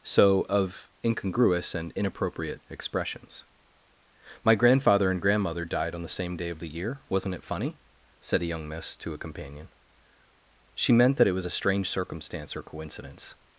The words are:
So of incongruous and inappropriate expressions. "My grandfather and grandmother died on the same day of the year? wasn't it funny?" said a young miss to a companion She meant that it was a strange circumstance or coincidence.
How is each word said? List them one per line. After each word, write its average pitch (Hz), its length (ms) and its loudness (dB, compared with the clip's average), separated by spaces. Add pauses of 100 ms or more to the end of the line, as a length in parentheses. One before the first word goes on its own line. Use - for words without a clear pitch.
So 98 460 6
of 98 400 0 (140)
incongruous 101 720 2
and 85 180 -4
inappropriate 85 760 -4
expressions. - 760 -8 (960)
"My 113 120 6
grandfather 107 560 4
and 92 100 -2
grandmother 95 440 0
died 82 280 -2
on 85 100 -6
the 85 60 -8
same 90 280 -2
day 85 120 -4
of 82 100 -8
the 80 120 -8
year? 95 380 -6
wasn't 95 260 0
it - 80 -12
funny?" 113 340 -4 (420)
said - 220 0
a 87 40 -2
young 82 220 -4
miss 78 300 -6
to 82 160 -8
a 73 40 -8
companion 76 520 -12 (1040)
She - 200 2
meant 123 240 6
that 113 120 6
it 95 40 2
was 92 140 -2
a 87 40 -2
strange 98 400 0
circumstance 82 680 -6
or 73 60 -6
coincidence. - 760 -10 (240)